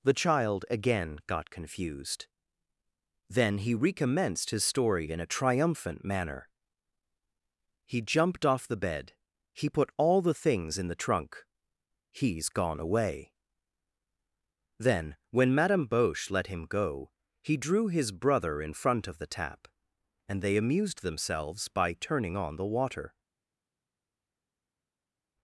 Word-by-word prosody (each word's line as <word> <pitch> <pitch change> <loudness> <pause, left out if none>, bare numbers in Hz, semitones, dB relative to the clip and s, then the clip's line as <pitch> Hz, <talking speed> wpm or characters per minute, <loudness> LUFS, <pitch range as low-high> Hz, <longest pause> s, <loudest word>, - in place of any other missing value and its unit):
The 135 - +6
child 125 - +2
again 105 -10 0
got - - -4
confused. 80 -4 -7 1.0
Then 105 -5 +3
he 115 +4 0
recommenced 155 - +1
his 110 -4 +2
story 95 - +2
in 80 - -5
a 85 - -7
triumphant 140 +5 +1
manner: 90 -9 -4 1.4
"He 120 - -3
jumped 160 - +2
off 130 -3 +3
the 115 -5 -5
bed, 75 -9 -4 0.4
he 150 - -2
put 145 -1 +1
all 175 +6 +6
the 170 -2 +4
things 85 - 0
in 90 - -3
the 85 - -6
trunk. - - -2 0.6
He's 80 -1 -1
gone - - -2
away." 105 +5 -1 1.4
Then, 80 -3 +1
when 130 +1 +5
Madame 170 +2 +4
Boche 120 -2 +2
let 95 -1 0
him 90 -4 -8
go, 90 -7 -3 0.3
he 155 0 +1
drew 195 - +2
his 155 - 0
brother 115 - +1
in 75 0 -7
front 110 +6 +1
of - - -11
the - - -10
tap, - - -7 0.6
and 100 -1 -4
they 100 0 +1
amused 160 - +1
themselves 80 +1 -3
by 85 - +1
turning 85 +2 -2
on 80 -6 -4
the 95 +4 -4
water. 130 +2 -2
110 Hz, 130 wpm, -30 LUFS, 85-140 Hz, 1.4 s, The